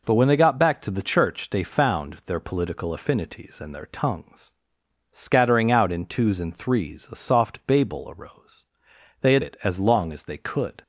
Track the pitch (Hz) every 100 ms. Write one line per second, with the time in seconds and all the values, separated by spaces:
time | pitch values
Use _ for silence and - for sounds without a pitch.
0 | - 113 131 143 160 131 165 - - 95
1 | - 180 98 - - 98 - - 139 87
2 | 71 78 - 85 - 90 87 85 87 78
3 | - 127 80 - - - 76 73 - -
4 | 143 85 - - - _ _ _ _ _
5 | _ - - 131 123 117 113 120 98 87
6 | 82 - 113 90 82 - - 123 76 -
7 | - - - 123 113 - - 143 117 76
8 | - - - - _ - _ _ _ _
9 | _ _ - 139 143 - 101 90 101 117
10 | 82 76 - 73 - 147 113 -